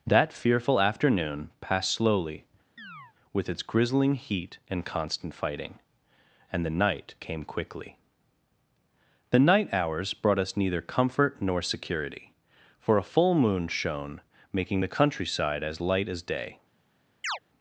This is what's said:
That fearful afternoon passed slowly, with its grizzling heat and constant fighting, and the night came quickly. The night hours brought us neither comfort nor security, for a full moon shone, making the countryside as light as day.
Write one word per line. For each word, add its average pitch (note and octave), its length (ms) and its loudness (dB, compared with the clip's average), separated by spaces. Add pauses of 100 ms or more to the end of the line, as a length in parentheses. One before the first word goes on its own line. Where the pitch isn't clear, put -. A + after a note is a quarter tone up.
That B2+ 280 4
fearful A#2+ 480 2
afternoon F2+ 680 0 (100)
passed - 300 0
slowly, F2+ 540 0 (880)
with G2 160 -2
its F2 140 -6
grizzling C3+ 520 2
heat F#2+ 440 -6 (100)
and F2 160 -4
constant - 500 -6
fighting, D2+ 440 -6 (720)
and F2 140 -2
the D#2+ 40 -2
night E2+ 500 -2
came D#2+ 240 -8
quickly. - 560 -8 (1300)
The B2 80 6
night F3 340 4
hours F2 400 -2
brought G2+ 260 2
us F#2 160 -4
neither F#2 260 0
comfort B2+ 600 0
nor F#2 200 0
security, D#2 720 -6 (460)
for A2 180 2
a F#2+ 60 2
full F3 320 2
moon G2+ 320 2
shone, D2 540 -6 (320)
making F#2+ 280 0
the F#2+ 80 0
countryside D#2+ 760 0
as D#2+ 180 -6
light F#2+ 260 0
as F2 140 -6
day. B1 380 -8 (1000)